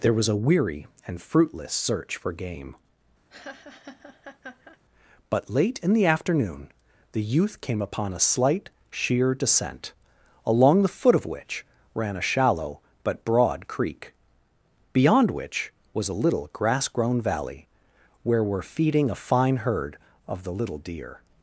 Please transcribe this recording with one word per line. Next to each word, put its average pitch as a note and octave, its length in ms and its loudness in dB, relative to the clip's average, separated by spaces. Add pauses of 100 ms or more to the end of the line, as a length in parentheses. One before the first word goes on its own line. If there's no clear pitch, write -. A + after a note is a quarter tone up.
There A#2 120 4
was A2 140 0
a G#2+ 80 0
weary G#2+ 520 0 (180)
and F2 160 -10
fruitless D#3 520 0
search - 440 -4
for - 160 -6
game, D#2+ 420 -12 (2500)
but G#2 200 -4
late D#3+ 320 0
in F#3 120 0
the A3 120 4
afternoon D#3 640 0 (460)
the A2 100 -2
youth D3 380 0
came A2 200 -4
upon G2+ 320 -4
a - 160 -2
slight, C#3 420 0 (200)
sheer B2+ 440 0
descent, G2 600 -2 (540)
along C3 340 6
the G3 140 0
foot A#3+ 200 4
of B2+ 120 0
which - 400 -10 (260)
ran G#2+ 240 -4
a F2 80 -4
shallow E2+ 560 0 (220)
but F#2+ 200 -4
broad A2+ 440 2
creek, - 480 -6 (800)
beyond F3 360 6
which C#2+ 420 -6 (220)
was G#2 160 -2
a F#2+ 140 -2
little D2 300 0
grass A#2+ 340 0
grown A#2+ 340 0
valley, D2 460 -6 (560)
where A#2 200 2
were G2 200 -2
feeding D3+ 480 0
a F#2 40 -2
fine C3 420 2
herd G#2 420 -4 (280)
of F#2 180 -8
the F#2 80 -6
little F#2+ 260 -6
deer. D2+ 420 -12 (220)